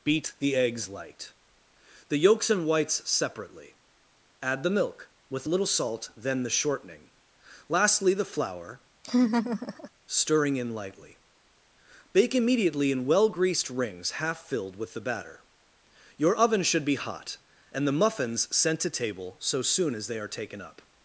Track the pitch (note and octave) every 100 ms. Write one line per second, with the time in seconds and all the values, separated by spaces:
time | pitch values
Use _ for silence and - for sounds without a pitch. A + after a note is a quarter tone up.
0 | - D#3 - - C#3 C3 B2 A#2 F#2+ F#2+
1 | E2 - - _ _ _ _ _ - -
2 | _ D3 F3+ A3 - G3+ D#3 D#3 D3+ -
3 | - - C#3+ - F#2+ E2+ C#2+ _ _ _
4 | _ _ _ _ C3 C3+ D#3+ G3+ C#3 -
5 | - _ _ C3 D3+ F#3 F#3+ - B2+ A2
6 | - - B2 C3 B2 - D3 C3+ F#2 D#2
7 | - _ _ _ - - - E3+ G3+ -
8 | F#3+ F#3+ F#3+ - A2+ F2+ E2+ B2+ _ _
9 | - B3 A#3+ A#3 A3+ G#3+ - - D#4+ _
10 | - - - D#3 C#3+ C3+ A#2+ A2 G2 -
11 | D2+ - _ _ _ _ _ _ _ -
12 | - F#3 A#3+ B3+ A#3 B3+ F#3 C#3+ C#3+ C3
13 | B2+ F3+ A3 E3+ F#3 E3+ - B2+ A#2+ F2
14 | F2 - D#3+ D#3+ - C3 F#2+ F#2+ A2 A#2
15 | G#2 A2 D#2+ D#2 _ _ _ _ _ -
16 | - - D#3 G#3+ A3+ G#3+ E3+ E3 C#3 C3
17 | A#2 E2+ - - _ _ _ C3+ C#3+ C#3+
18 | G#3+ G#3+ A#2+ A#2 - - E3 D#3+ F3 -
19 | A2+ F#2+ F2+ - - C3+ B2 - E3 A2
20 | G2+ A2+ G#2 - G#2+ G#2 E2+ - _ _